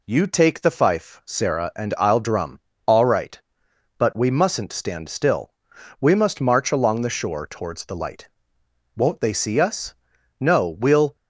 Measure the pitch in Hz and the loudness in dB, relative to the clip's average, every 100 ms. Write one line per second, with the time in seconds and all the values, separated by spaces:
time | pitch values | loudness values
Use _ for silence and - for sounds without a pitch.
0 | - 120 196 - 160 156 165 - 113 85 | -2 -2 0 2 2 4 -2 2 0 0
1 | - - - - 101 80 85 - 104 - | -8 -20 -12 -4 -2 -2 -4 -6 -6 0
2 | 101 113 110 107 78 62 _ _ - 113 | 2 2 0 -2 -4 -10 _ _ 2 4
3 | 123 101 76 - _ _ _ _ _ _ | 4 0 -2 -16 _ _ _ _ _ _
4 | 120 110 127 135 185 - 95 - - 85 | -2 2 0 2 0 0 -8 -8 -8 -8
5 | 80 - 143 85 53 _ _ - - - | -10 -2 0 0 -4 _ _ -20 -20 -2
6 | 139 202 214 - 123 123 - 143 117 110 | 2 2 0 0 2 2 0 0 0 0
7 | 120 - 104 76 76 - 85 87 - 90 | -4 -4 -6 -6 -8 -10 -10 -10 -12 -8
8 | - - - _ _ _ _ _ _ - | -8 -10 -20 _ _ _ _ _ _ -2
9 | 131 - 113 104 110 113 190 - - _ | -2 0 -4 -2 -2 0 0 -2 -14 _
10 | _ _ _ _ 135 170 90 82 127 147 | _ _ _ _ 2 2 0 0 2 4
11 | 147 _ | 2 _